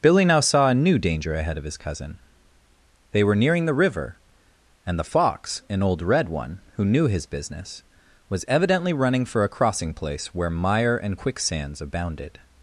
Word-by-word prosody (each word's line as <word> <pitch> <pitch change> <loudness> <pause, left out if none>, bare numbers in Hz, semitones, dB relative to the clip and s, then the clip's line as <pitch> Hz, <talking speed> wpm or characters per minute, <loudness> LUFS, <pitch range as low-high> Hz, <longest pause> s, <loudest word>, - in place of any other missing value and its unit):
Billy 180 +5 +7
now 165 -3 +6
saw 145 -1 +5
a - - +4
new 160 +9 +4
danger 80 -3 -2
ahead 80 0 -4
of 75 - -8
his 75 - -9
cousin. - - -10 0.9
They 105 - +3
were 105 0 +3
nearing 165 +10 +3
the 155 - +1
river, 185 +7 0 0.7
and 90 - -3
the 80 - -2
fox, - - 0
an 100 -1 -2
old 90 -4 0
red - - +2
one, 80 +11 -8
who 105 - -1
knew 130 +11 +3
his 95 - -2
business, 70 0 -10 0.4
was 95 -4 -5
evidently 180 +4 +2
running 130 -3 +1
for 110 -2 0
a 100 - +1
crossing 95 -6 -1
place 75 +4 -8
where 90 -1 -3
mire 105 +8 +1
and 100 -4 -6
quicksands 80 - -4
abounded. 80 +1 -8
100 Hz, 180 wpm, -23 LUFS, 85-140 Hz, 0.9 s, Billy